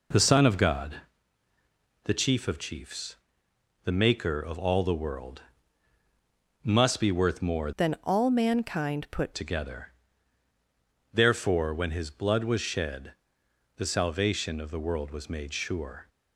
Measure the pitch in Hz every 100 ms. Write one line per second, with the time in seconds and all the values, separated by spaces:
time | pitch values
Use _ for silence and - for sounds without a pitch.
0 | _ 107 - 139 135 98 90 71 71 -
1 | - _ _ _ _ _ _ _ _ _
2 | - 101 - 127 - 80 - 73 67 -
3 | - - _ _ _ _ _ _ - 90
4 | 113 117 87 73 78 82 90 92 92 80
5 | 78 65 64 69 - _ _ _ _ _
6 | _ _ _ _ _ _ 127 107 127 -
7 | 107 90 92 - 87 82 76 - 170 151
8 | - 196 254 240 226 233 233 165 147 147
9 | - - 151 - - 82 69 62 - _
10 | _ _ _ _ _ _ _ _ _ _
11 | _ 107 117 113 104 87 80 78 87 82
12 | 78 - 101 113 113 113 - - 78 67
13 | 67 - _ _ _ _ _ - 95 -
14 | 87 82 104 104 - 80 76 82 80 82
15 | 71 73 - 78 71 - - 90 67 64
16 | - _ _